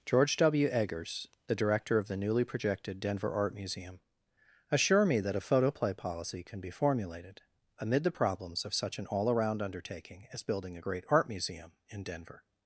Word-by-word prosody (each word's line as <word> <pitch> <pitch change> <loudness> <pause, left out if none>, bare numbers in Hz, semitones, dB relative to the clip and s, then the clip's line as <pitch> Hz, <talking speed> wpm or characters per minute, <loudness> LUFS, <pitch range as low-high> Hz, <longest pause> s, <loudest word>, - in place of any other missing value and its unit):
George 135 +4 +5
W. 150 -3 +5
Eggers, 100 -10 -2 0.2
the - - +1
director 105 +1 +2
of 105 -2 0
the 95 - -4
newly 110 +5 +2
projected 100 -5 -3
Denver 100 -1 -2
Art 100 -2 0
Museum, 95 -2 -8 0.7
assure 190 +9 +6
me 125 - +4
that 100 0 -2
a 100 - -1
photoplay 130 -4 +2
policy 90 0 -7
can 100 +2 -12
be 90 -1 -9
formulated, 95 -8 -2 0.4
amid 130 +7 +1
the 180 - +3
problems 95 - -1
of - - -9
such - - -1
an - - -7
all 100 +3 0
around 110 -3 +2
undertaking 95 +1 -9
as 120 -3 -7
building 95 -4 -4
a - - -12
great 90 +1 -5
Art - - +6
Museum - - -6 0.2
in 100 -3 -10
Denver. 85 -3 -11
100 Hz, 180 wpm, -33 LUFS, 95-120 Hz, 0.7 s, assure